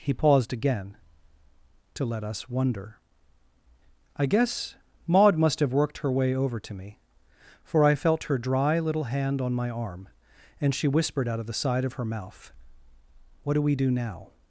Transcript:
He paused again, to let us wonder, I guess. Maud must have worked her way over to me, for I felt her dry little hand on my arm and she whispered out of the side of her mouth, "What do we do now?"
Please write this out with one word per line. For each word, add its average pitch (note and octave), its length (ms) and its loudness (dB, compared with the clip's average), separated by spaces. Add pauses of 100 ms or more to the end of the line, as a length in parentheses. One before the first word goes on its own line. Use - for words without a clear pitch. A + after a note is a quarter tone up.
He C3+ 120 0
paused C#3 360 4
again, A2+ 460 -4 (960)
to - 120 -4
let A#2 180 -4
us G#2+ 260 -8
wonder, A#2+ 480 -2 (1200)
I C#3+ 80 2
guess. A3 480 0 (320)
Maud F#3+ 320 6
must D#3 220 2
have C3+ 120 2
worked D3 280 0
her C3+ 120 -2
way C3 220 0
over C3 260 -2
to - 140 -12
me, G2 240 -12 (680)
for D3+ 220 4
I D3 80 6
felt D#3+ 300 2
her C3+ 160 -2
dry C3+ 400 0
little D#3 240 -2
hand C3+ 380 -2
on B2 120 -2
my B2 160 -2
arm G2+ 380 -8 (520)
and C#3 140 2
she - 140 -2
whispered C#3 400 0
out A2+ 120 -4
of A2 60 -8
the A2+ 80 -8
side B2+ 320 0
of B2+ 80 -4
her B2 120 -6
mouth, A2 460 -8 (920)
"What C#3+ 100 -2
do D3 80 2
we D3 140 2
do C3 160 0
now?" A#2+ 400 -4 (180)